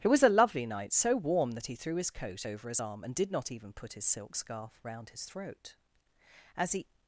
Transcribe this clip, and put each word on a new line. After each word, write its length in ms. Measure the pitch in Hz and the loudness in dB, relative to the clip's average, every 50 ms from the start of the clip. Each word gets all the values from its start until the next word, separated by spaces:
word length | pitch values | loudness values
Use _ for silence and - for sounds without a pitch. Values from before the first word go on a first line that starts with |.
| - | 6
It 40 | |
was 160 | 208 277 285 277 | 6 8 8 8
a 60 | 240 | 8
lovely 360 | 196 214 233 226 - 139 120 | 10 8 6 6 4 -4 -4
night, 280 | 113 107 101 101 101 - | -2 -4 -6 -4 0 2
so 220 | - - 233 247 | 2 4 4 2
warm 360 | 247 160 147 175 180 143 120 | 2 2 2 2 4 2 2
that 160 | 117 117 - | -2 -6 -8
he 80 | - 120 | -8 -10
threw 200 | - - 160 165 | -8 -6 -4 -2
his 140 | 175 180 - | -2 -2 -4
coat 380 | - - 139 104 90 98 - | -6 -6 -8 -8 -8 -8 -6
over 240 | 113 104 107 - 120 | -8 -8 -6 -8 -6
his 120 | 120 117 | -4 -4
arm 240 | 117 107 104 107 | -4 -4 -6 -8
and 120 | 87 120 127 | -10 -6 -2
did 160 | - 196 196 | -2 0 0
not 200 | 190 147 120 - | 0 -4 -4 -4
even 220 | 127 113 107 101 | -10 -10 -12 -14
put 220 | - - - 117 - | -14 -12 -14 -12 -12
his 100 | 107 - | -6 -4
silk 320 | - - 117 101 - - | -4 -4 -4 -6 -8 -10
scarf 380 | - - - 117 110 110 113 _ - | -10 -8 -8 -8 -10 -10 -12 _ -14
round 280 | - 120 110 113 113 - | -12 -10 -10 -10 -12 -14
his 140 | - - - | -14 -14 -14
throat. 520 | - - 190 196 151 - _ - - - _ _ _ _ _ _ _ _ _ _ _ - - - - _ | -12 -12 -10 -10 -10 -12 _ -18 -20 -20 _ _ _ _ _ _ _ _ _ _ _ -20 -20 -20 -14 _
As 160 | - 180 180 | -4 -4 -2
he 160 | - 190 - _ _ _ _ | -2 -6 -6 _ _ _ _